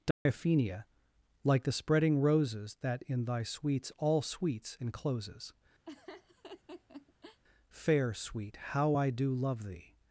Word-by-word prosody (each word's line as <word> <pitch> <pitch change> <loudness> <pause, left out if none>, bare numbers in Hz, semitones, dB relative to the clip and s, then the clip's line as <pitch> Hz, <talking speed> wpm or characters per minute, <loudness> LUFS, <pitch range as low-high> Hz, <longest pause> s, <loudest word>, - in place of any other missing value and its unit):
Diaphenia, 135 - +1 0.6
like 140 -3 +4
the 140 - 0
spreading 155 +3 +4
roses, 130 -8 +2
That 125 -1 -3
in 125 -4 -1
thy 120 -1 -2
sweets 140 +3 -3
all 155 -1 +3
sweets 125 - -4
encloses, 120 -2 -5 2.2
Fair 140 - +2
sweet, 105 0 -8
how 145 +1 +1
I 140 -1 +3
do 130 +2 0
love 130 -4 -2
thee! 90 -3 -14
130 Hz, 115 wpm, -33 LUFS, 115-150 Hz, 2.2 s, like